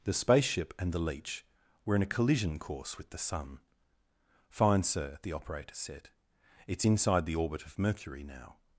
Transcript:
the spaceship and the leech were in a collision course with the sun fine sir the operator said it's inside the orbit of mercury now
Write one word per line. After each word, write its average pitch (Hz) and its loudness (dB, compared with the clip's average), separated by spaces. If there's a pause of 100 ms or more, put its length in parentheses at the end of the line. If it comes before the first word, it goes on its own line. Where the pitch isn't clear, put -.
the 98 -2
spaceship 123 2
and 90 0
the 85 0
leech 73 -6 (400)
were 104 2
in 101 6
a 95 2
collision 110 2
course - -10
with - -14
the - -12
sun 69 -6 (920)
fine 104 4
sir 73 -4
the 87 -6
operator 73 -8
said - -12 (560)
it's 92 0
inside 104 4
the 80 -2
orbit 78 -2
of - -12
mercury 95 -2
now 65 -16 (220)